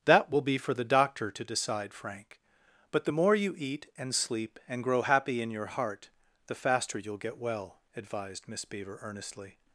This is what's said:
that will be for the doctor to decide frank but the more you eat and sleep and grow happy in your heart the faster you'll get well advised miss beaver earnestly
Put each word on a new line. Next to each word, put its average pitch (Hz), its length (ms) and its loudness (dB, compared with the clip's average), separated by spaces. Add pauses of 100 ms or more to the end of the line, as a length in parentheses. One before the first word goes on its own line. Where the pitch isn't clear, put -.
that 165 260 8
will 143 100 4
be 135 160 2
for 135 160 -2
the 120 100 -2
doctor 131 480 4
to 107 140 -10
decide 104 500 -4
frank 101 460 -12 (520)
but 151 140 0
the 156 60 0
more 170 240 6
you 202 240 2
eat 143 300 -6 (100)
and 131 160 -4
sleep 110 540 -2
and 123 160 -6
grow 127 180 2
happy 135 400 2
in 113 80 -4
your 107 160 -4
heart 107 440 -6 (360)
the 123 80 -8
faster 127 440 0
you'll 104 200 -8
get 110 200 -6
well 110 420 -6 (160)
advised 101 520 -10
miss 110 180 -10
beaver 101 360 -10
earnestly 101 560 -12 (160)